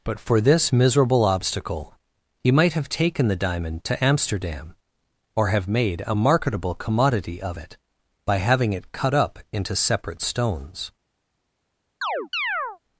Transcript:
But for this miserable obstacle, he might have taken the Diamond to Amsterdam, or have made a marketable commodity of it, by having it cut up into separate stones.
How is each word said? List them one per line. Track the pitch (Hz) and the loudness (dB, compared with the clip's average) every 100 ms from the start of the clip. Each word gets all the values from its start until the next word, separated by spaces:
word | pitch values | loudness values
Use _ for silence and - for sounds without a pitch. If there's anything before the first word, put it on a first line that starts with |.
But | - 107 | -6 -8
for | - 113 | 2 4
this | 110 160 - | 6 4 4
miserable | 123 127 135 123 127 | 4 4 4 4 4
obstacle, | 104 92 - 98 - 82 73 _ _ _ _ _ | 4 2 -2 -6 -6 -8 -10 _ _ _ _ _
he | 127 | 2
might | 139 170 | 4 4
have | 156 139 | 0 -4
taken | - 170 165 117 | -2 -2 2 0
the | |
Diamond | 92 95 87 82 82 | 0 -2 -2 -4 -6
to | - - | -6 0
Amsterdam, | 131 147 - 101 87 - 80 - _ _ _ _ _ | 2 2 0 -2 -4 -8 -12 -20 _ _ _ _ _
or | - 104 | -2 2
have | 104 92 | 0 0
made | 113 113 85 - | 0 0 -2 -2
a | |
marketable | 107 120 160 - 101 90 | 0 2 2 0 -4 -4
commodity | - - 110 135 113 92 87 | -6 -2 2 2 0 -4 -8
of | 95 87 | -8 -8
it, | 76 - _ _ _ _ - | -12 -20 _ _ _ _ -2
by | 98 | 0
having | 98 127 117 | 2 2 2
it | 95 - | -2 -8
cut | - 135 | -4 0
up | 143 104 - - | 2 0 -4 -8
into | 104 95 98 | -6 -4 -4
separate | - 110 - 82 | 0 -2 -2 -8
stones. | - - 120 82 71 87 - _ _ _ _ _ _ _ _ _ _ _ - - - - 1017 740 523 370 _ | -6 -2 -2 -4 -8 -14 -14 _ _ _ _ _ _ _ _ _ _ _ -6 -6 -6 -6 -4 -4 -6 -10 _